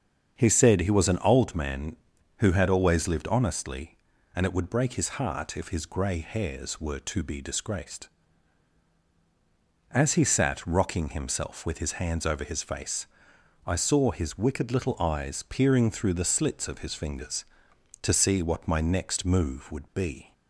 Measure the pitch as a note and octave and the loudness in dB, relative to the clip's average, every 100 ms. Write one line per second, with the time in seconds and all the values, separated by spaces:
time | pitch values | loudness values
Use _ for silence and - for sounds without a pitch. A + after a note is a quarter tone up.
0 | _ _ _ - A2+ - B2+ G2 F2 G2+ | _ _ _ 2 4 8 8 6 4 4
1 | F#2+ F2+ G2 B2+ A2 E2 C#2+ C2+ D2+ - | 4 2 4 4 4 -2 -4 -4 -8 -10
2 | _ _ _ _ G#2 F2+ F#2 F#2+ F#2 E2+ | _ _ _ _ 2 4 4 4 4 2
3 | F2+ D#2+ - A#2 G#2+ - - C2 D#2 _ | 0 -4 0 0 0 -2 -8 -10 -12 _
4 | _ _ _ F2 F#2 F2+ E2+ A#2 B2+ - | _ _ _ -4 -2 -2 -2 -2 -2 -2
5 | E2 - A#2+ C#2 D#2 - - E2+ - F#2 | -4 -4 -4 -4 -8 -10 -6 -6 -4 -4
6 | G2 E2+ - A2 F#2 C2+ C2 - D#2 C#2 | -2 -2 -4 -4 -4 -6 -10 -8 -6 -6
7 | - F#2+ D2+ C#2+ C2+ - - G2 - - | -4 -6 -4 -8 -6 -6 -4 -8 -8 -16
8 | - _ _ _ _ _ _ _ _ _ | -18 _ _ _ _ _ _ _ _ _
9 | _ _ _ _ _ _ _ _ _ A#2+ | _ _ _ _ _ _ _ _ _ 2
10 | D3 - B2 - D2 C#2 - E2+ F#2 F#2 | 4 4 4 4 2 0 0 2 2 0
11 | D2+ D#2 C2+ - - - E2+ E2 D#2 - | -4 -4 -4 -4 -6 -6 -6 -4 -6 -4
12 | F2 E2 D#2+ D2+ D2 D#2 - C#2+ C#2+ - | -2 -2 -2 -4 -4 -8 -6 -8 -6 -8
13 | - _ - _ _ _ - F2 - D3 | -8 _ -20 _ _ _ -4 -2 2 2
14 | B2+ - D#2+ - A#2 - B2 B2+ - - | 2 0 -6 0 -2 0 -2 -2 -2 0
15 | E2+ D2+ C#2 - - - C3+ C3 A2+ - | 0 0 -4 -8 -8 0 4 4 2 2
16 | G2 F2 F2+ - D3+ - - C#2 - - | 0 0 0 0 0 -2 -10 -8 -10 -6
17 | D#2+ C2+ B1+ - - _ _ _ _ - | -6 -6 -8 -10 -10 _ _ _ _ -8
18 | - - - F#2+ E2 D#2+ - D#2+ E2 F#2 | 0 2 2 2 0 -2 0 0 2 0
19 | - - F2 F#2 D2 C2+ - D2+ D2 - | -2 -4 2 2 2 -4 -10 -12 -8 -4
20 | F2+ C2+ - _ | -4 -6 -18 _